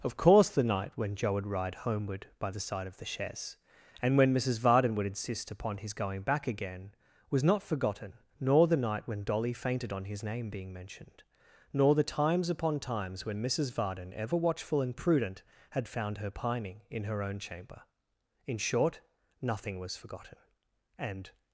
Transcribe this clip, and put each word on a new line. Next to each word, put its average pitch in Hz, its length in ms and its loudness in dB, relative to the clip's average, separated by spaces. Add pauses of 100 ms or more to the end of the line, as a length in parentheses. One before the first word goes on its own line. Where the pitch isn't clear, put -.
Of 123 140 -4
course 196 320 10
the 135 140 2
night 101 320 0
when 101 200 -2
Joe 101 180 0
WOULD 101 120 0
ride 92 300 -2
homeward 104 520 -4 (120)
by 101 100 -2
the 95 100 -6
side 95 280 -6
of 90 100 -12
the - 80 -14
chaise, - 520 -8 (440)
and 131 160 4
when 135 160 6
Missus 127 240 0
Varden 120 380 6
WOULD 101 100 0
insist - 460 -6
upon 104 260 -6
his 104 160 -10
going 98 300 -4
back 143 240 0
again, 98 480 -8 (340)
was 135 140 2
not 190 180 4
forgotten 113 540 -4 (240)
nor 139 260 8
the 165 120 4
night 110 300 -2
when 104 160 -4
Dolly 113 300 0
fainted 123 400 -4
on 98 120 -6
his 104 180 -6
name 110 260 -4
being 95 240 -8
mentioned - 500 -16 (500)
nor 139 220 6
the 151 80 4
times 165 460 2
upon 160 320 -2
times 95 440 -4
when 107 160 -4
Missus 131 280 -2
Varden, 95 440 -4
ever 113 220 -4
watchful 165 460 0
and 123 120 -2
prudent, 120 480 0 (280)
had 123 180 -2
found 104 300 -4
her 101 120 -4
pining 107 600 -4
in 107 160 -4
her 104 180 -2
own 101 160 -4
chamber. - 440 -12 (640)
In 120 120 -4
short, 127 420 0 (420)
nothing 107 380 -4
was 90 160 -8
forgotten; - 440 -14 (600)
and 98 320 -8 (240)